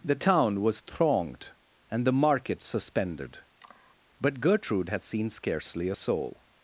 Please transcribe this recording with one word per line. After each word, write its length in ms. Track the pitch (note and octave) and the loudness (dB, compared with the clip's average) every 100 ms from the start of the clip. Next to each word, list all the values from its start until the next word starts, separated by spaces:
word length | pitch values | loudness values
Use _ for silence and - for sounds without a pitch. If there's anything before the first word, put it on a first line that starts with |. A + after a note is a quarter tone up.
The 120 | C3+ | -2
town 460 | C#3 G3 F3+ A#2 G2+ | 2 4 4 4 2
was 200 | G#2+ G#2+ | 0 0
thronged, 680 | - - D#3+ A2+ E2 B1+ - - _ _ _ | -8 0 2 2 -2 -8 -16 -20 _ _ _
and 140 | A#2 B2 | 0 2
the 60 | |
market 500 | C3 D3+ C3+ - F2+ | 4 4 2 0 -6
suspended; 760 | - A2 - - F#2 D2+ C2 - - _ - - _ _ _ _ | -4 -2 0 -2 -2 -6 -10 -14 -20 _ -20 -20 _ _ _ _
but 180 | C#3+ C#3 | -4 0
Gertrude 480 | D3 G#3 - G2 F2+ | 2 2 2 -2 0
had 160 | G2+ | -4
seen 260 | - A2 A2 | -2 -2 -2
scarcely 600 | - - D#2+ - E2+ F2+ | -4 -4 -4 -4 -4 -2
a 60 | |
soul. 520 | G2+ - F2+ B1+ - _ _ | -2 0 0 -2 -10 _ _